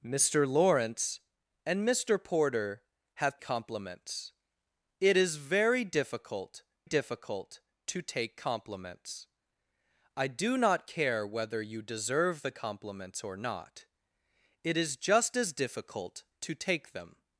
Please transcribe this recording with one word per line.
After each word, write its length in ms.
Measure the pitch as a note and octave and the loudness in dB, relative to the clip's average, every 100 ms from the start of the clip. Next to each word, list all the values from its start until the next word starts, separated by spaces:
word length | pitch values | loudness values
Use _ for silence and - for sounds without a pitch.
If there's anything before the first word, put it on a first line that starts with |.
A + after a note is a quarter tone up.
Mister 440 | A#2+ C3+ - D3+ C#3 | -4 2 4 4 4
Lawrence 720 | C#3 F#3 D3 A2+ A#2 - - _ _ _ _ | 6 6 6 2 -2 -4 -6 _ _ _ _
and 220 | - F#3 | -4 0
Mister 320 | A3 B3 - G3 | 2 0 2 0
Porter 640 | - E3 C#3+ A#2 G2+ G2+ _ _ _ | 2 2 4 2 -2 -6 _ _ _
have 240 | - C#3+ - | -2 -2 -2
compliments. 960 | - A#2+ A2 A2 F#2+ F2+ - - - _ _ _ _ _ _ _ | -4 -4 -2 -6 -6 -12 -10 -12 -12 _ _ _ _ _ _ _
It 160 | G3 | 4
is 200 | F#3 F#3 | 6 4
very 500 | D#3 C#3 F#3+ A3 B3+ | 0 0 4 4 4
difficult 800 | G#3 D#3 C3+ A2+ - G#2 F#2 - _ _ | 2 0 0 -4 -6 -6 -6 -14 _ _
difficult 760 | _ D3+ - A#2+ - G2+ - - _ _ - | _ 0 0 -8 -4 -8 -8 -18 _ _ -8
to 140 | F3+ | -8
take 340 | - C#3 A2+ - | -4 -4 -4 -4
compliments. 920 | C#3 A2+ - G2 F2+ - - - - _ _ _ _ _ _ _ _ - | -4 -4 -6 -10 -10 -14 -14 -14 -16 _ _ _ _ _ _ _ _ -4
I 100 | C3+ | -4
do 320 | A#2 A3 C4 | 0 0 4
not 300 | A3+ F3 - | 4 4 -2
care 360 | E3+ C#3 A2+ | -2 0 0
whether 380 | G#2 A2 A2 A2+ | -2 -4 -2 -4
you 220 | G#2+ A2 | -4 -8
deserve 580 | G#2+ A2+ G#2+ C#3 F3+ D#3+ | -6 -6 0 2 2 0
the 80 | C#3 | -6
compliments 760 | - A2+ G2+ G#2 G2 F#2 - | -4 -6 -6 -8 -10 -10 -10
or 120 | G#2+ F#2+ | -8 -6
not, 500 | A#2+ F#2+ - - - _ _ _ _ _ _ _ | -6 -6 -10 -20 -20 _ _ _ _ _ _ _
it 120 | E3 E3 | -2 0
is 200 | E3 C3+ | -2 -2
just 400 | - G#3+ A#3 B3 | 4 4 4 0
as 160 | G#3+ | -2
difficult 720 | C#3+ B2+ - - A2 F2+ - _ _ | -2 -4 -4 -8 -8 -8 -12 _ _
to 140 | - | -10
take 380 | D#3 - E3 - | -6 -2 -2 -2
them. 240 | F#2 F2 _ _ | -12 -12 _ _